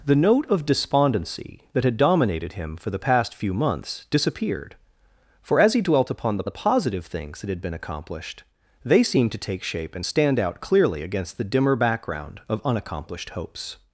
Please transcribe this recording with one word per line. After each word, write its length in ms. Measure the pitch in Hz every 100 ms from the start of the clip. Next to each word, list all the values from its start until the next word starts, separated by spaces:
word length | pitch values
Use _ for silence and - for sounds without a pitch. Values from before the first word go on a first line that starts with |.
The 120 | 143
note 340 | 143 175 254 -
of 160 | 190
despondency 960 | 147 135 - 143 143 107 82 - - - _
that 100 | 131
had 120 | 127
dominated 580 | 113 143 180 113 82 87
him 220 | - 80
for 140 | 80 107
the 160 | 95
past 300 | - 127 117
few 180 | - 104
months 540 | 92 143 76 - - -
disappeared; 680 | 147 - - 220 78 - - _ _ _ _ _ _
for, 160 | - 147
as 140 | 214
he 80 | 240
dwelt 280 | 175 143 127
upon 280 | 131 113 101
the 120 |
the 120 | - -
positive 500 | 208 254 147 92 -
things 360 | 85 76 78
that 80 | 98
had 100 | 90
been 140 | 90
accomplished, 680 | 80 - 76 73 78 - - _ _ _ _ 117
they 180 | 185
seemed 280 | 240 147 117
to 60 | 107
take 260 | - 92
shape 300 | - 87 80
and 120 | 90
stand 360 | 90 - 147 123
out 220 | 92 -
clearly 400 | - 196 156 78
against 380 | 80 98 95 -
the 100 | 101
dimmer 260 | 127 135
background 680 | 127 117 113 - 76 78 87 -
of 140 | 104
unaccomplished 680 | 117 113 - 80 71 87 -
hopes. 460 | - 82 - - - _